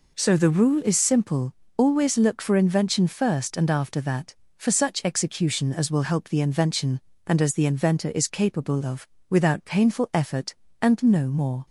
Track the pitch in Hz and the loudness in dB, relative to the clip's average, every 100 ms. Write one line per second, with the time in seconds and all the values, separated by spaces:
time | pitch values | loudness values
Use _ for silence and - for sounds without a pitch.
0 | _ - - 180 170 165 247 294 226 180 | _ -4 0 4 4 4 2 2 0 0
1 | - 254 - 143 131 _ - - 269 285 | 2 2 2 -2 -4 _ -10 0 2 2
2 | 285 240 220 - - 196 190 190 202 - | 0 2 0 0 0 2 4 2 0 0
3 | 175 - 262 147 127 - 160 147 139 151 | 0 0 -2 -2 -4 -2 0 0 -2 -4
4 | 139 131 170 - _ _ - - 175 - | -4 -6 -8 -20 _ _ -4 0 -2 -2
5 | 180 - 165 - 160 - 135 131 147 151 | -6 -4 -6 -2 -2 -2 -4 -2 -2 -2
6 | 139 160 - 151 143 139 160 - 135 131 | -2 -4 -2 -2 -2 0 -2 0 -4 -4
7 | _ - - 165 151 151 147 139 160 160 | _ -16 -2 2 2 0 0 2 0 0
8 | 156 - - - 202 - - 143 135 131 | -2 -4 -6 -2 -2 -2 -4 -4 -4 -8
9 | - - _ 185 165 147 - 185 226 - | -14 -20 _ 2 2 0 -2 2 2 0
10 | 240 170 143 135 - - - _ 233 233 | -2 -2 -2 -6 -8 -16 -20 _ 0 4
11 | 247 185 131 143 139 127 131 | 4 2 0 -2 -2 -4 -8